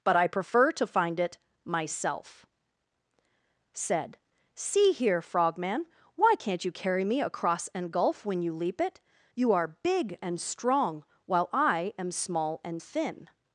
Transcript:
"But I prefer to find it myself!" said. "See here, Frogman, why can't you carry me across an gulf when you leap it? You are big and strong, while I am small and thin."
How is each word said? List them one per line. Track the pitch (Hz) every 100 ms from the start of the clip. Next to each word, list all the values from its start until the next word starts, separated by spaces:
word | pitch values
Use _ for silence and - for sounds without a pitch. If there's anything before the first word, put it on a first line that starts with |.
"But | -
I | 175 175
prefer | 196 180 233 277
to | - 208
find | 196 170 170
it | 175 - _ _
myself!" | - 170 156 - 165 143 - - _ _ _ _ _ _ _ _ _ _ _ _ _
said. | - - 170 - - _ _ _
"See | - - 392 403
here, | 311 240 170
Frogman, | - 180 165 165 180 240 339 _ _
why | - 440
can't | 440 214 -
you | 185
carry | - 190 185
me | 196 262
across | - - 185 170 -
an | 185 175
gulf | 170 226 330
when | 208 180
you | 170
leap | 160 175 -
it? | 359 - _ _ _
You | - 247
are | 185 160 156
big | 349 370 226 -
and | 185 175
strong, | - - 240 277 208 156 - _ -
while | 175 175
I | 254 294 170 185 -
am | 185
small | 165 - 170 156 160
and | 175 165
thin." | - 294 277 - 160 _ _